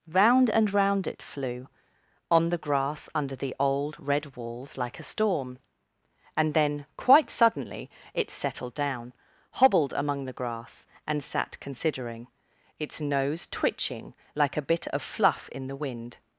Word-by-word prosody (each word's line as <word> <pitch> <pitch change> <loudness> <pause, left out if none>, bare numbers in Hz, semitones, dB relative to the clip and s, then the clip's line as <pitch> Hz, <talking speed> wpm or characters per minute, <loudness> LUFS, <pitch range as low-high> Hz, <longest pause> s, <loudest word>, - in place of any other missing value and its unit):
Round 225 +9 +6
and 215 -2 +2
round 200 -1 +3
it - - -6
flew, 130 -2 -6 0.6
on 165 0 +5
the 175 - 0
grass 145 -1 -1
under 140 -3 -2
the 130 0 -5
old 140 +2 0
red 145 -1 -2
walls 120 +3 -8
like 125 -1 -4
a - - -6
storm. 140 -13 -1 0.8
And 155 -1 +2
then 145 -2 +1
quite 290 +4 +6
suddenly 220 - +2 0.2
it - - -1
settled 125 -1 0
down, 125 -4 -3 0.4
hobbled 210 - +4
among 140 -1 -2
the 130 - -8
grass, 120 -2 -5 0.2
and 150 -1 -1
sat - - +1
considering, 125 -4 -2 0.5
its 155 0 -3
nose 145 +2 0
twitching - - -1 0.2
like 145 -1 +1
a 150 - -3
bit 165 0 +2
of - - -2
fluff - - +1
in 130 0 -7
the 135 - -6
wind. 120 -5 -7
145 Hz, 150 wpm, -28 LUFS, 130-160 Hz, 0.8 s, Round